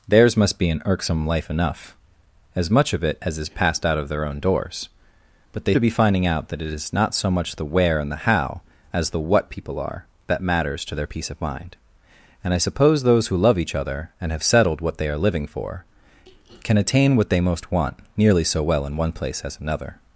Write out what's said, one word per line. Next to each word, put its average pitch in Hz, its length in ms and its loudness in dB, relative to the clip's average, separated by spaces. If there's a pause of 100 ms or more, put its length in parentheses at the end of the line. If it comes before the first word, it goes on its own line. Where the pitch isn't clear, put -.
Theirs 113 280 8
must 101 240 2
be 87 100 2
an 80 160 -2
irksome 87 400 0
life 80 240 -2
enough, 82 460 -4 (600)
as 85 140 -2
much 131 240 2
of 82 100 -2
it 80 180 0
as 80 160 -4
is 78 120 -6
passed - 360 -2
out 80 120 2
of 73 120 -4
their 76 160 -4
own 73 140 -6
doors: - 500 -4 (640)
but - 140 -10
they 98 100 2
to 107 80 4
be 113 100 4
finding 101 360 2
out 78 240 -2
that 80 120 -8
it 78 120 -6
is - 180 -10
not 101 220 0
so - 160 -2
much 90 260 -2
the 80 80 -8
where 82 340 2
and 73 140 -4
the 73 160 -4
how, 82 320 0 (320)
as 85 200 -2
the 85 80 -4
what 87 280 2
people - 320 -10
are, - 260 -8 (220)
that 87 140 -2
matters 82 420 -2
to - 120 -10
their 73 120 -4
peace - 220 -10
of - 100 -12
mind; 78 380 -8 (680)
and 90 100 0
I 90 40 2
suppose 143 460 2
those 117 240 4
who 92 100 -2
love 101 200 4
each 80 160 -4
other, 71 360 -6 (100)
and 85 100 -4
have 80 140 -4
settled 90 380 2
what 80 160 -4
they 78 100 -4
are 73 80 -2
living 80 320 0
for, - 380 -10 (800)
can 113 100 2
attain 135 400 4
what 107 140 2
they 90 100 2
most 87 320 -2
want, 78 240 -2 (220)
nearly 104 260 6
so 80 180 -2
well 73 240 0
in 71 120 -6
one 82 160 0
place - 260 -6
as - 180 -10
another. 76 440 -6 (140)